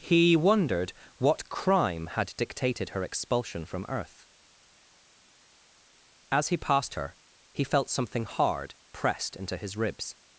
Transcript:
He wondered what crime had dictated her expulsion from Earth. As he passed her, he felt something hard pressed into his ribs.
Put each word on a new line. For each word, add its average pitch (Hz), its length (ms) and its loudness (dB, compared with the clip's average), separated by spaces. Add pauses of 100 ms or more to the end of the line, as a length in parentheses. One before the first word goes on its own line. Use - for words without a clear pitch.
He 170 320 6
wondered 156 580 4 (240)
what 139 320 2
crime 101 640 2
had 104 220 -2
dictated - 540 -4
her 92 140 -4
expulsion 90 640 -4
from 92 200 -6
Earth. - 380 -8 (2000)
As 143 160 2
he 170 100 0
passed - 380 0
her, 71 240 -8 (360)
he 139 120 0
felt 139 240 2
something 120 340 -2
hard 87 520 -2 (180)
pressed - 420 -2
into 92 220 -6
his 98 180 -8
ribs. 107 400 -4 (240)